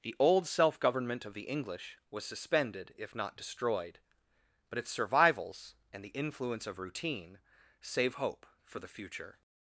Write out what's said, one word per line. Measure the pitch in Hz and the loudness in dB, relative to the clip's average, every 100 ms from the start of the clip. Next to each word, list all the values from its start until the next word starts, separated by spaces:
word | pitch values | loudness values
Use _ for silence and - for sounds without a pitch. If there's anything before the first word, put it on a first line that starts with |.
The | 120 - | -10 4
old | 143 185 165 | 8 8 4
self | - 160 - | 4 4 6
government | 131 123 123 120 | 2 2 -2 -4
of | 104 | -6
the | 104 | -10
English | - 147 107 90 - - _ | -6 -4 -4 -8 -10 -16 _
was | 107 | -10
suspended, | - - - 156 123 98 90 - | -8 -10 0 2 2 -6 -12 -12
if | 107 | -10
not | 113 101 - | -6 -6 -6
destroyed; | - - 120 101 85 - _ _ _ _ _ _ _ | -14 -2 0 0 -2 -12 _ _ _ _ _ _ _
but | 117 | -8
its | - | -6
survivals, | - 104 135 165 107 90 - - _ _ | -4 2 8 6 6 -6 -12 -18 _ _
and | 98 | -12
the | 101 | -10
influence | - 151 - 123 113 - | -6 -6 -4 -4 -4 -6
of | 92 | -6
routine, | 92 - 165 120 85 98 _ _ _ _ | -8 -6 -6 -6 -10 -20 _ _ _ _
save | - - 127 - | -6 0 0 0
hope | 127 - - _ | -4 -4 -18 _
for | _ - | _ -12
the | 92 | -10
future. | - 95 - 87 - _ _ | -12 -10 -10 -12 -16 _ _